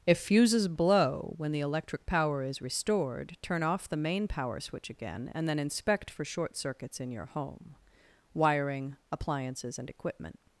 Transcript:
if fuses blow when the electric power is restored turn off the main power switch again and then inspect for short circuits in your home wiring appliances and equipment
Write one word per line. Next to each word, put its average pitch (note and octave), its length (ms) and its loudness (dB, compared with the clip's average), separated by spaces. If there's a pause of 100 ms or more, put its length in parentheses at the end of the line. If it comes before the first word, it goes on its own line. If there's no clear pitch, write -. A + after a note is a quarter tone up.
if E3+ 100 8
fuses A3 500 6
blow E3+ 680 4
when D3+ 140 -4
the D3+ 80 0
electric D3 480 -4
power D3+ 340 2
is C3+ 200 -4
restored C#3 840 -2
turn E3+ 180 -2
off E3 260 0
the D#3+ 100 -4
main F3 300 0
power B2+ 320 -4
switch - 300 -10
again A2+ 460 -8
and D#3+ 120 0
then D3+ 120 0
inspect D3 500 0
for - 160 -8
short - 320 -6
circuits - 420 -8
in B2+ 120 -6
your A2 160 -8
home - 480 -10 (580)
wiring C#3+ 600 2 (160)
appliances C3 680 -4
and B2+ 120 -10
equipment - 500 -10 (200)